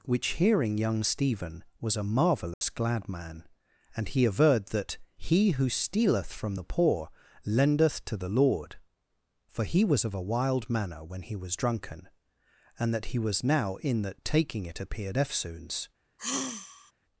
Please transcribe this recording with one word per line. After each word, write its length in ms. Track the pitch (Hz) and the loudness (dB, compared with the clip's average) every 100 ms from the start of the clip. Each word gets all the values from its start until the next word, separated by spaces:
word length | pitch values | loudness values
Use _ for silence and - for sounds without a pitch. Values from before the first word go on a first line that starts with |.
Which 220 | - 123 - | 0 -2 0
hearing 500 | - 196 202 113 107 | 2 4 4 2 2
young 260 | 110 110 | 0 0
Stephen 600 | 107 - 139 107 85 82 - _ | -2 0 0 0 -6 -10 -16 _
was 160 | 117 | -4
a 80 | 107 | -2
marvellous 680 | 101 113 170 139 87 87 - | 0 2 2 2 -2 -6 -8
glad 380 | - 117 117 101 | -2 0 0 -4
man 400 | 90 82 80 - _ _ _ _ | -8 -8 -12 -16 _ _ _ _
and 120 | - 107 | -6 -2
he 180 | 131 | 2
averred 420 | 117 98 156 120 101 | 2 6 6 4 2
that 300 | 107 95 - - - | -4 -4 -10 -14 -8
he 340 | - 175 214 | 2 4 4
who 180 | 131 131 | 2 0
stealeth 640 | - - 202 226 107 87 | 0 -2 0 2 2 -2
from 240 | - 107 | -6 -4
the 100 | 95 | -6
poor 460 | 90 - 170 92 78 - - - - | -4 2 2 2 -4 -14 -20 -10 0
lendeth 580 | 113 139 147 160 - - | 2 4 4 2 2 -6
to 120 | 101 | -4
the 120 | 92 | 0
Lord 460 | 110 139 90 76 - - _ _ _ _ _ _ | 4 4 2 -4 -16 -20 _ _ _ _ _ _
for 160 | - | -6
he 200 | 113 175 | 2 2
was 220 | 214 135 113 | 4 4 2
of 80 | |
a 80 | 98 | -4
wild 480 | 92 117 135 131 113 | -2 0 2 0 0
manner 340 | 113 98 78 | -2 -2 -8
when 200 | 80 92 | -10 -10
he 120 | 90 104 | -8 -8
was 220 | 90 - | -6 -2
drunken 540 | 123 113 - 82 82 _ _ _ _ _ _ - | 0 -2 -6 -12 -16 _ _ _ _ _ _ -2
and 160 | 120 | 0
that 120 | 113 - | 0 0
he 140 | 120 | 0
was 240 | 110 101 | 0 0
now 340 | 123 151 101 95 | 2 2 0 -2
in 240 | 147 117 | -2 0
that 240 | 98 - - | -2 -6 0
taking 400 | 156 156 110 87 | 2 2 -4 -8
it 140 | - | -8
appeared 360 | 98 - 98 104 | -6 -4 -2 -2
eftsoons. 720 | 143 - 87 82 - - - _ _ _ 233 269 262 220 - - - _ _ _ | -2 -4 -6 -10 -10 -10 -10 _ _ _ -6 -4 -6 -10 -16 -20 -20 _ _ _